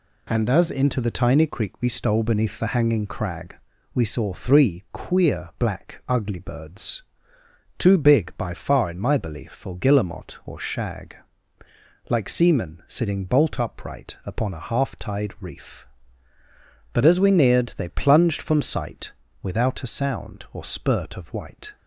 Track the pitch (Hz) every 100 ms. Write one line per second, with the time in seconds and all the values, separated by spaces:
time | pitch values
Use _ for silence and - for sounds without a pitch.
0 | _ _ - 113 110 143 165 - 139 131
1 | 120 - 123 139 156 - 104 _ 123 -
2 | 120 110 110 107 110 - 107 123 117 113
3 | 104 - 101 82 82 - _ _ _ 131
4 | 117 - 104 87 - 143 123 85 _ -
5 | - 185 170 87 80 _ 117 95 - -
6 | - 123 104 92 - 78 78 92 - -
7 | _ _ _ _ _ _ _ - 180 190
8 | 147 135 82 - 95 85 - 143 92 87
9 | 117 143 82 76 - - 98 90 131 143
10 | 92 80 - - - - - - 101 82
11 | 80 - _ _ _ _ - _ _ _
12 | - 120 104 - 175 143 82 82 - -
13 | 104 98 92 127 156 - 117 - - 67
14 | - - - - 104 82 - 117 135 -
15 | - 101 104 - 92 71 - - - -
16 | - _ _ _ - - - _ - 123
17 | 139 180 196 190 127 123 120 - 87 -
18 | - 151 175 - - 151 - - 76 -
19 | - _ _ _ 95 92 127 - 131 -
20 | 139 104 - - - - - - - 110
21 | 80 - 85 - 76 - - -